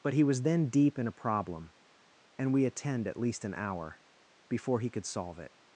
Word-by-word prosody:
But 145 - 0
he 150 +2 +7
was 140 -3 +3
then 160 +1 +3
deep 145 +3 +5
in 125 -3 -1
a - - -3
problem; 90 -9 -3 0.6
and 130 0 +1
we 135 0 +5
attend 125 -3 -2
at - - -6
least 115 -1 -2
an 100 - -5
hour, 90 -5 -6 0.5
before 125 +1 0
he 125 +2 -2
could 110 -5 -7
solve 85 -2 -6
it. 85 - -14
120 Hz, 210 wpm, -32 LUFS, 95-135 Hz, 0.6 s, he